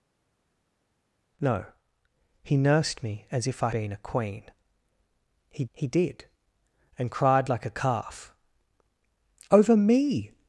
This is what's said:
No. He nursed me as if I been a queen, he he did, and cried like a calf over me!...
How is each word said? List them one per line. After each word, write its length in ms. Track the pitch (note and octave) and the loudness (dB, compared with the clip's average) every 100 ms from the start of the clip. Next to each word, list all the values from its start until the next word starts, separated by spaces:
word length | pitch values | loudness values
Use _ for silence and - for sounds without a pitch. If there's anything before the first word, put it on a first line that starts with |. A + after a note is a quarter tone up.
| _ _ _ _ _ _ _ _ _ _ _ _ _ _ | _ _ _ _ _ _ _ _ _ _ _ _ _ _
No. 240 | C#3 G2+ - _ _ _ _ _ _ _ | -2 -2 -6 _ _ _ _ _ _ _
He 140 | - C#3+ | -2 2
nursed 460 | C#3 D3+ D3+ - | 4 2 0 -6
me 240 | A2+ G#2 - | -10 -10 -8
as 160 | C3+ B2 | -6 -6
if 160 | - | -4
I 80 | A#2+ | -4
been 220 | A#2 G#2+ | -4 -6
a 60 | G2+ | -10
queen, 460 | - C3 G#2+ G#2 - _ _ _ _ _ _ _ _ _ _ | -6 -6 -6 -10 -18 _ _ _ _ _ _ _ _ _ _
he 160 | - B2+ | -10 -10
he 160 | - C3 | -6 -2
did, 380 | E3 F3 - - _ _ _ _ _ _ - | -2 -2 -6 -20 _ _ _ _ _ _ -8
and 120 | B2 | -6
cried 380 | - C3+ C3 C3 | 0 2 2 0
like 160 | A#2+ | -4
a 60 | A#2+ | -6
calf 600 | - C3+ A2+ - - - _ _ _ _ _ _ _ _ _ _ _ - | -4 -2 -2 -6 -16 -20 _ _ _ _ _ _ _ _ _ _ _ 4
over 240 | G3+ G#3+ | 4 6
me!... 600 | A3 G#3 B3 C#4+ D#3 G#2 _ | 4 4 2 2 -4 -6 _